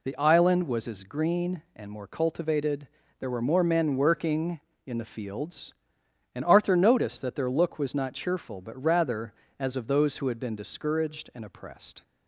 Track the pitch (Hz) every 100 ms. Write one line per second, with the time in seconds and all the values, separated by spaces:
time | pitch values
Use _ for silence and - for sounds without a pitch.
0 | - 135 151 170 175 180 165 117 117 95
1 | 98 143 160 175 175 175 _ - 104 104
2 | 101 - 165 160 156 151 147 143 143 _
3 | _ _ 131 123 120 180 175 165 160 131
4 | 147 160 160 156 165 165 _ _ - 117
5 | 117 - 101 104 165 - - _ _ _
6 | _ _ _ 127 156 202 208 180 196 247
7 | 120 - 131 131 127 131 175 - 139 143
8 | 131 - - 180 - 98 95 117 147 175
9 | 151 110 113 _ _ _ 135 127 117 143
10 | 151 - 135 117 120 104 98 - 151 156
11 | 156 147 - 127 107 - 82 - - -
12 | _ _